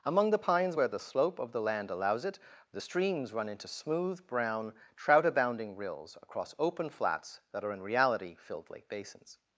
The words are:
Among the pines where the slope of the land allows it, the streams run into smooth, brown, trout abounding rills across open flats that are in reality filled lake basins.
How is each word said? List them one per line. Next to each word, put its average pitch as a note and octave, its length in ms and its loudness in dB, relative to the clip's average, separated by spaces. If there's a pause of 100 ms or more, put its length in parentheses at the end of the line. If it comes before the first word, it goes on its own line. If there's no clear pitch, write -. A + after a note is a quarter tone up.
Among G3+ 280 4
the G#3 80 2
pines F3+ 400 2
where C3+ 140 2
the G#2 100 -4
slope E3 400 0
of A#2 140 -6
the A#2+ 80 -2
land G#2+ 280 -2
allows G2 340 0
it, F#3+ 160 -6 (320)
the G2 120 -10
streams F3 520 -2
run A2 160 -4
into G2+ 200 -10
smooth, F3+ 580 -4
brown, A2 480 -2 (220)
trout D3+ 280 8
abounding B2 520 2
rills E2 440 -8
across - 380 -8
open E3 320 0
flats - 520 -2 (100)
that G2+ 120 -6
are G#2 60 -2
in G2 100 -6
reality G#2 540 2
filled E2 360 -12
lake - 180 -14
basins. - 500 -12 (200)